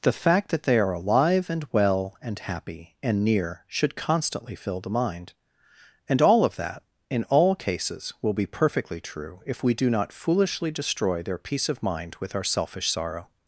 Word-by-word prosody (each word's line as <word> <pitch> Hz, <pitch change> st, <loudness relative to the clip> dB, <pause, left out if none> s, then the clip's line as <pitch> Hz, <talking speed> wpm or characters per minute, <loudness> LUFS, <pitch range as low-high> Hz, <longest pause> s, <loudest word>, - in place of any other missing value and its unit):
The -, -, +5 dB
fact 180 Hz, +4 st, +2 dB
that 165 Hz, -2 st, -1 dB
they 125 Hz, -4 st, +4 dB
are 95 Hz, -3 st, +2 dB
alive 135 Hz, -, +3 dB
and 165 Hz, -1 st, -3 dB
well 95 Hz, -3 st, +2 dB
and 110 Hz, -5 st, -6 dB
happy 85 Hz, 0 st, -9 dB
and 105 Hz, -3 st, +1 dB
near 90 Hz, -6 st, 0 dB
should 150 Hz, -1 st, -1 dB
constantly 155 Hz, -9 st, -1 dB
fill 95 Hz, -2 st, -6 dB
the 95 Hz, -, -9 dB
mind; 105 Hz, -6 st, -3 dB, 0.8 s
and -, -, +4 dB
all -, -, +8 dB
of -, -, +1 dB
that, -, -, -7 dB, 0.3 s
in 115 Hz, -, 0 dB
all 170 Hz, +7 st, +6 dB
cases, 95 Hz, -, -3 dB
will 105 Hz, -, 0 dB
be 100 Hz, -1 st, -1 dB
perfectly 135 Hz, -, -1 dB
true 80 Hz, +4 st, -11 dB
if 130 Hz, -3 st, -6 dB
we 120 Hz, -2 st, +3 dB
do 125 Hz, +1 st, +2 dB
not 105 Hz, -3 st, 0 dB
foolishly 170 Hz, -2 st, +1 dB
destroy 95 Hz, -, -1 dB
their 90 Hz, +1 st, -5 dB
peace 140 Hz, -, -1 dB
of 140 Hz, -6 st, -4 dB
mind 85 Hz, -4 st, -4 dB
with -, -, -9 dB
our -, -, -3 dB
selfish -, -, 0 dB
sorrow. -, -, -2 dB
110 Hz, 185 wpm, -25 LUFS, 95-150 Hz, 0.8 s, all